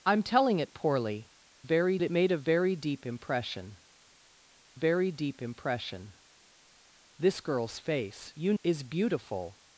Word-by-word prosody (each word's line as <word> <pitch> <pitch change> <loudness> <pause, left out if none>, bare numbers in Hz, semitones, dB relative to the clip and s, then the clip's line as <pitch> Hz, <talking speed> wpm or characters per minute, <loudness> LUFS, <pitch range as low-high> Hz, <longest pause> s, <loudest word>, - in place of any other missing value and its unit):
I'm 205 +3 +5
telling 245 -2 +5
it 145 - -3
poorly; 115 -8 -1 0.3
very 170 +7 +3
it 175 - +1
made 175 +2 +4
a 175 - +3
very 170 +5 +3
deep 145 -6 -4
impression 110 -5 -5 1.0
very 170 +7 +2
deep 145 -5 -5
impression. 110 -5 -5 1.0
This 185 +4 +3
girl's 120 -9 -3
face, 130 -10 -4
you 185 +7 +1
is 170 -4 +1
beautiful. 130 - -3
150 Hz, 125 wpm, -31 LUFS, 120-180 Hz, 1.0 s, I'm